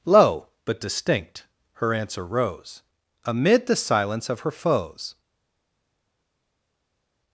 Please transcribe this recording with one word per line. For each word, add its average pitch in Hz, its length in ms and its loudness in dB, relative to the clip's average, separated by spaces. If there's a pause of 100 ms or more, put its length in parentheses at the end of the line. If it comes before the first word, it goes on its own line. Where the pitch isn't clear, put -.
Low, 160 420 6 (160)
but - 160 -4
distinct, - 640 -4 (280)
her 113 200 -2
answer 104 320 -6
rose. 104 580 -6 (420)
Amid 143 400 2
the - 100 0
silence 107 540 -2
of 120 120 -6
her 156 100 -4
foes. 107 640 -4 (2250)